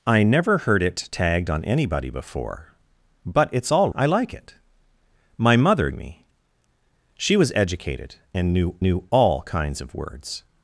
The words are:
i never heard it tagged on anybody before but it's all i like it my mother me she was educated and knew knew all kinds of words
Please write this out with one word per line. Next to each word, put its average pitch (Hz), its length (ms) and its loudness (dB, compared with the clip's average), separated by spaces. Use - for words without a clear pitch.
i 113 160 4
never 170 340 4
heard 104 240 2
it 90 300 -4
tagged 85 380 0
on 78 160 -2
anybody 85 440 -2
before 62 580 -10
but 151 260 0
it's 123 200 -2
all 185 220 2
i 135 100 0
like 208 300 0
it - 220 -20
my 117 180 6
mother 131 360 2
me - 320 -16
she - 220 0
was 160 180 2
educated 87 600 -4
and 87 220 0
knew 85 300 0
knew 90 260 0
all 110 340 2
kinds 73 360 -6
of 65 140 -14
words - 500 -12